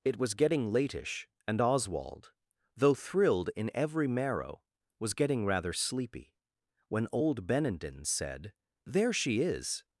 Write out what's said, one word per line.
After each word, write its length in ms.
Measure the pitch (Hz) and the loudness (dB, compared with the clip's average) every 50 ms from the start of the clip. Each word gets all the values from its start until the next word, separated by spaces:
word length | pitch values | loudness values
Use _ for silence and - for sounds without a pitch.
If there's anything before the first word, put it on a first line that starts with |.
| _ | _
It 140 | 135 120 | -2 0
was 160 | - 127 113 104 | 0 -2 -2 2
getting 380 | - 151 151 165 147 120 104 | 2 2 4 4 2 0 2
latish, 560 | 104 123 143 135 - 71 - - - - - _ _ _ _ | 2 2 0 0 -4 -8 -8 -6 -8 -8 -10 _ _ _ _
and 140 | - 110 107 | -2 2 4
Oswald, 720 | 120 120 135 139 - 98 87 73 65 67 - - - - _ _ _ _ _ _ _ _ _ | 4 4 4 2 0 0 -4 -4 -4 -6 -12 -14 -18 -20 _ _ _ _ _ _ _ _ _
though 200 | 113 131 143 139 | 4 4 4 4
thrilled 560 | - - - - 190 202 160 110 90 87 87 - | 4 -2 -2 2 4 4 6 4 4 2 -2 -4
in 140 | 98 107 113 - | -4 -6 -4 -2
every 320 | - 147 156 156 160 151 | -2 -2 -2 0 0 0
marrow, 560 | 131 120 123 135 139 117 80 65 69 76 _ _ _ _ _ _ _ _ _ | 2 0 0 0 0 -2 -4 -4 -6 -10 _ _ _ _ _ _ _ _ _
was 140 | 113 110 101 | -6 -4 0
getting 320 | - 147 143 139 120 104 | 0 0 2 2 0 2
rather 280 | 98 98 92 85 90 82 | 2 2 2 0 -2 -2
sleepy, 600 | - - - 127 131 127 113 - 64 62 _ _ _ _ _ _ _ _ _ _ _ _ _ | -2 -2 -2 -2 -4 -4 -6 -8 -14 -14 _ _ _ _ _ _ _ _ _ _ _ _ _
when 180 | 110 110 113 - | -2 -2 0 0
old 340 | - 120 156 160 143 113 92 | 0 0 2 2 0 0 -2
Benenden 600 | 87 120 143 156 131 92 78 - 73 67 65 71 | 0 0 2 2 0 -2 -4 -6 -10 -10 -8 -6
said, 480 | - - - 80 69 65 67 80 104 _ _ _ _ _ _ _ | -4 -4 -2 -4 -6 -6 -10 -12 -16 _ _ _ _ _ _ _
"There 300 | 135 127 190 220 247 208 | -2 0 2 2 2 0
she 280 | - - 147 107 107 | 0 0 0 2 2
is!" 420 | 156 180 104 64 - - - - _ _ _ _ | 2 0 -2 -4 -4 -6 -8 -8 _ _ _ _